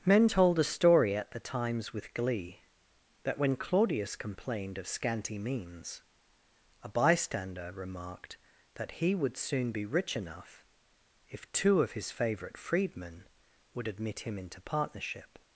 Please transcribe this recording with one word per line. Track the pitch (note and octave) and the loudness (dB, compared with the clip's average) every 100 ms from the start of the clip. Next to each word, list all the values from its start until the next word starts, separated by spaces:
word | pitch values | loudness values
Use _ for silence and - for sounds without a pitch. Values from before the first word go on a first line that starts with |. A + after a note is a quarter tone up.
Men | - G#3 A3+ | 6 6 6
told | - F#3 E3 | 8 6 6
a | |
story | D3 - F3 E3+ A2 | 2 4 8 8 6
at | G2+ - | 2 -2
the | A#2 | -10
times | - B2 A#2+ A#2 G#2+ | -6 -2 -2 -2 -4
with | G#2+ - | -8 -8
glee | - B2 A2+ F2 - _ _ _ _ _ _ | -2 0 -2 -4 -14 _ _ _ _ _ _
that | - B2+ | -6 0
when | C#3 C3+ | 0 0
Claudius | - F#3 G#3+ B2+ G2+ | 2 2 4 0 -4
complained | - A2 F#2+ - A2 G2 F#2+ | -6 -8 -6 -4 -4 -4 -8
of | F2 | -8
scanty | - B2 A2+ - G#2+ | -4 -2 -2 -4 -6
means | G#2+ C3 F2 F2 - - _ _ _ _ _ _ _ _ | -4 -4 -6 -14 -14 -16 _ _ _ _ _ _ _ _
a | G#2+ | -4
bystander | A#2+ C#3 E3+ - G#2+ F#2+ F2+ F2 | 2 4 4 0 -4 -6 -8 -10
remarked | F#2+ F#2 F2+ F2 F#2 - - _ _ _ | -8 -8 -6 -8 -12 -16 -20 _ _ _
that | - A2+ | -8 -8
he | - E3 | -2 0
would | G3 C3+ | 2 -2
soon | - - C3+ A#2+ | -2 -4 0 0
be | G#2+ | -2
rich | G#2 D3+ - | 0 -2 0
enough | B2 F2 D#2+ - - _ _ _ _ _ _ _ | -6 -6 -12 -16 -20 _ _ _ _ _ _ _
if | - - | -16 -8
two | - G3 F#3+ | 0 4 4
of | B2 | 4
his | A2 - | -2 -10
favourite | - A#2 G#2+ F2+ - | -2 -2 -2 -8 -12
freedmen | - F3 F#3+ - F2 E2+ F#2 _ _ _ _ | -2 0 0 -6 -12 -12 -20 _ _ _ _
would | B2 A2 | -6 -6
admit | G2 A2 - | -4 -6 -4
him | B2 G2+ | -6 -6
into | F2+ - | -8 -12
partnership. | - D3+ D3 G#2 - F#2 - - _ | -4 -4 -2 -6 -10 -10 -14 -20 _